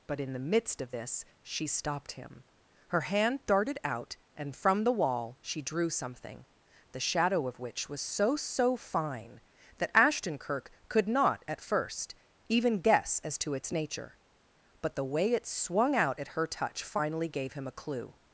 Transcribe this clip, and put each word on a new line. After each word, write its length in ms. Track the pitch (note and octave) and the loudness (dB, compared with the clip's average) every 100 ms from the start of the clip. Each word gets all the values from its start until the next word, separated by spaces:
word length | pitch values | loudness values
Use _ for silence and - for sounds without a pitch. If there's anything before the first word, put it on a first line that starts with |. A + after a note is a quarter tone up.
| - | -6
But 120 | C#3+ | -6
in 140 | C3+ | -4
the 60 | C3 | -4
midst 420 | C3+ A3 - - | 0 0 0 -8
of 140 | B2+ | -6
this 340 | A#2+ A#2+ - - _ | -6 -6 -8 -10 _
she 240 | - - D3+ | -10 -6 -4
stopped 460 | - D3+ D3 - | -2 -2 -4 -8
him. 320 | - B2 B2+ - _ _ _ _ | -14 -14 -16 -20 _ _ _ _
Her 140 | E3+ | 0
hand 420 | D3 G3+ A3 C4+ - | 2 2 2 0 4
darted 320 | G3 G#3+ C#4+ | 4 4 -2
out, 320 | D3 A#2+ C3 - _ - | -2 -4 -6 -14 _ -8
and 180 | C#3+ | -8
from 300 | C3 G3 G3 | 2 4 4
the 80 | A3 | 4
wall 460 | A#3 D3 B2 A#2 B2+ | 4 2 2 -2 -10
she 200 | - D#3 | -8 -6
drew 280 | C3+ D#3+ E3+ | -4 0 0
something, 560 | - B2+ B2+ - A#2 B2+ _ _ - _ | -2 -6 -10 -14 -16 -20 _ _ -20 _
the 80 | C3 | -6
shadow 460 | - F3+ F3+ F#3 C3 | 0 4 4 4 0
of 120 | A#2+ | -4
which 300 | B2 - - | -8 -6 -8
was 120 | C#3+ | -6
so 360 | - - G#3 D4 | -6 2 2 2
so 400 | - - B3 A#3+ | -2 2 2 2
fine 640 | - F3 D#3 B2 A2 A2+ _ _ - - | -2 -2 0 -4 -10 -18 _ _ -20 -6
that 140 | F3 | 4
Ashton 440 | A3 C4 - F3+ C#3+ | 6 6 4 -6 -6
Kirk 320 | - C#3 - - _ | -4 -6 -6 -20 _
could 200 | A3 G3+ | 2 4
not, 360 | B3+ A3+ G#2+ - | 4 4 2 -6
at 120 | - | -8
first, 540 | - G3 - - - - _ _ _ | 0 0 0 -8 -12 -14 _ _ _
even 320 | A3+ A#3 G#3 | 2 2 2
guess 400 | A3 F3+ - - | 4 4 4 -6
as 160 | D#3+ - | -4 -4
to 160 | - | -4
its 180 | C3+ - | -4 -2
nature. 460 | E3 D3+ - A#2+ _ _ _ _ _ _ _ | -4 -4 -8 -10 _ _ _ _ _ _ _
But 140 | D#3 | -4
the 100 | - | -2
way 280 | C3+ D3+ G3+ | -2 2 2
it 140 | A#3+ - | 2 -2
swung 480 | - - F3+ C4 | -6 0 2 4
out 240 | C4 D3+ C3 | 4 2 0
at 160 | C#3 | -4
her 120 | - D#3+ | -2 -2
touch 360 | - C3+ - | -2 -4 -4
finally 460 | - D#3 D3+ D#3+ E3 | -6 -2 0 0 -2
gave 240 | C#3+ C3 | -2 -4
him 140 | C#3+ C3 | -6 -8
a 60 | |
clue. 420 | - - C3 A2 - _ | -8 -6 -6 -8 -14 _